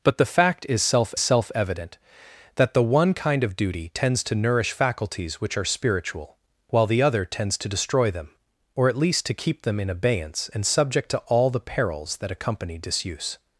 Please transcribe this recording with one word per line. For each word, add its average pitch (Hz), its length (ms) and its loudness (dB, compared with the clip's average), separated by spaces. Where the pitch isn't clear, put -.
But 135 140 4
the 135 80 6
fact 175 420 2
is 117 140 0
self 120 380 2
self - 360 2
evident 90 420 -4
that 131 180 4
the 127 80 6
one 147 320 4
kind 143 300 0
of 98 120 -2
duty 87 380 -2
tends 127 300 0
to - 100 -2
nourish 113 380 0
faculties 104 680 -4
which - 180 -4
are 98 60 -2
spiritual, 92 720 -4
while 113 180 4
the 117 160 2
other 113 240 2
tends - 320 -4
to - 100 -8
destroy 110 420 0
them, 85 200 -8
or 131 140 2
at 120 80 0
least 165 300 0
to - 80 -2
keep - 280 -4
them 104 160 -2
in 98 120 -2
abeyance 90 640 -2
and 104 120 -2
subject 143 440 0
to 127 160 -2
all 123 240 4
the 123 100 -2
perils 82 580 -4
that 98 140 -6
accompany 92 460 -6
disuse. - 600 -8